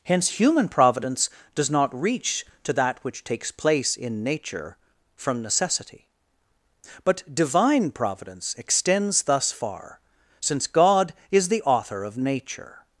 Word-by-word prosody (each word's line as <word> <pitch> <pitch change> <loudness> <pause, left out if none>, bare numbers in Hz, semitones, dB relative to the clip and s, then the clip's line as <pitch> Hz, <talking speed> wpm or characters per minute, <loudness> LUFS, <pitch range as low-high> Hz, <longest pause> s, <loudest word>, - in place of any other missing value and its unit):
Hence 180 0 +2
human 275 - +3
providence 130 -1 +3 0.3
does 145 -2 +1
not 140 -4 0
reach 245 - -1 0.2
to - - -2
that - - -1
which - - -8
takes - - -5
place 155 -4 +1
in 115 -3 -7
nature 150 +5 -6 0.4
from 130 -4 -4
necessity; 115 - -1 1.0
but 185 -1 +1
divine 175 - +3
providence 95 -4 -6
extends 200 +2 +2
thus 140 -3 +2
far, - - -10 0.4
since 140 -4 -1
God 190 0 +4 0.2
is 195 -2 +3
the 225 -1 +1
author 100 -1 0
of 105 +3 -10
nature. 130 0 -6
150 Hz, 130 wpm, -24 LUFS, 130-190 Hz, 1.0 s, God